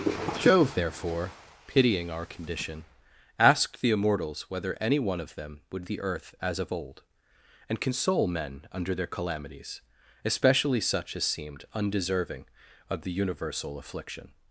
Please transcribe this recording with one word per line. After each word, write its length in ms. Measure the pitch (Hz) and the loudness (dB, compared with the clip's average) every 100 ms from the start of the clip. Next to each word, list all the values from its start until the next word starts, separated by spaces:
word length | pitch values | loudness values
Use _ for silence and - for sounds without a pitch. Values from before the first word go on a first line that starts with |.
| - - - - | 0 0 -4 4
Jove 340 | 247 190 143 | 8 8 6
therefore, 560 | - 85 - 87 82 90 - - - - | 2 -2 -2 -4 -2 -4 -8 -20 -20 0
pitying 420 | 139 123 92 85 | 4 4 2 -2
our 160 | 82 | -6
condition, 580 | 82 - 82 82 - 78 - - _ - _ - | -6 -8 -6 -6 -6 -8 -14 -20 _ -20 _ 6
asked 440 | 117 147 - - | 6 6 0 0
the 100 | 120 | 2
immortals 580 | 104 104 101 78 76 - | 4 4 2 -2 -8 -8
whether 260 | 92 92 - | -4 -4 -2
any 160 | 110 143 | 0 2
one 240 | 107 87 | 2 -2
of 140 | 78 | -4
them 260 | - 76 73 _ | -8 -10 -12 _
would 140 | 92 87 | -8 -4
the 140 | 104 | -4
earth 340 | 98 85 - - | -2 -4 -8 -6
as 160 | 92 87 | -4 -2
of 140 | 90 | -2
old, 300 | 87 69 - _ _ _ _ _ - - | -4 -6 -14 _ _ _ _ _ -20 -6
and 100 | 117 | -2
console 460 | 135 123 - 190 98 | 0 0 0 2 2
men 400 | 85 71 67 73 | 0 -4 -10 -10
under 220 | 92 87 | -6 -2
their 120 | 90 85 | -2 -2
calamities, 760 | - 87 78 71 69 - - _ _ _ _ | -4 -4 -4 -8 -12 -14 -16 _ _ _ _
especially 560 | - - 131 135 147 123 | -4 4 4 6 2 0
such 360 | - 92 - 87 | 0 -2 -4 -4
as 80 | |
seemed 400 | - - 76 73 - | -4 -4 -8 -12 -8
undeserving 720 | 110 104 98 87 92 82 71 - - - - _ | -2 0 0 0 0 -2 -6 -12 -20 -20 -20 _
of 120 | 90 | -6
the 100 | 92 | -2
universal 680 | 87 95 87 80 - 76 71 | 0 -2 -2 -6 -6 -8 -10
affliction. 540 | - 85 - - - - _ | -10 -10 -10 -14 -14 -20 _